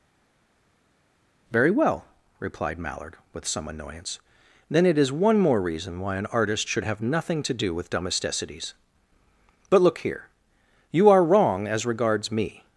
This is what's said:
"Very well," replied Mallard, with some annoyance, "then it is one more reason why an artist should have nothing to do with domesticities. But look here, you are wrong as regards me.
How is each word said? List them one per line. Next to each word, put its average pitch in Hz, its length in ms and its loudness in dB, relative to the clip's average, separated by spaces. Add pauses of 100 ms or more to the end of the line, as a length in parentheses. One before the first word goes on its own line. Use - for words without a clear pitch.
(1500)
"Very 127 220 2
well," 202 380 -2 (300)
replied 82 380 -6
Mallard, 76 380 -12 (160)
with - 160 -12
some 76 220 -8
annoyance, 78 500 -12 (500)
"then 165 160 4
it 165 120 2
is 135 160 2
one 208 260 4
more 131 220 4
reason 85 360 -6
why 95 200 -4
an 101 80 -4
artist 107 420 -2
should 104 160 -4
have 104 160 -4
nothing 151 440 -4
to 135 100 -4
do 107 200 -2
with 87 160 -6
domesticities. 85 840 -6 (960)
But 185 120 6
look 175 180 4
here, - 280 -8 (640)
you 196 160 6
are 190 160 8
wrong 151 420 2
as 107 200 -4
regards 110 440 -2
me. 107 360 -4 (100)